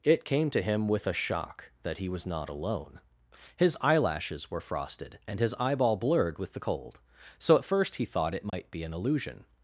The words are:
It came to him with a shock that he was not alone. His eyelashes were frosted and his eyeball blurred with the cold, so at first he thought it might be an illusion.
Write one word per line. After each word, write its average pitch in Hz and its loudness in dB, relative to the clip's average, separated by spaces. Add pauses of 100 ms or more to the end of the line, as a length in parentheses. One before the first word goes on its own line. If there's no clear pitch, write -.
It 156 4
came 147 2
to 113 2
him 107 2
with 104 2
a 92 2
shock - -4 (120)
that 82 -6
he 95 -4
was 90 -6
not 82 -4
alone. 76 -6 (540)
His 175 2
eyelashes 90 0
were 85 -4
frosted - -8
and 104 -6
his 117 2
eyeball 127 2
blurred 107 0
with 92 -6
the - -8
cold, 65 -6 (380)
so - 6
at - 0
first 196 0
he 123 -2
thought 82 -2
it 92 -6
might 95 -8
be 82 -6
an 80 -6
illusion. 95 -4 (180)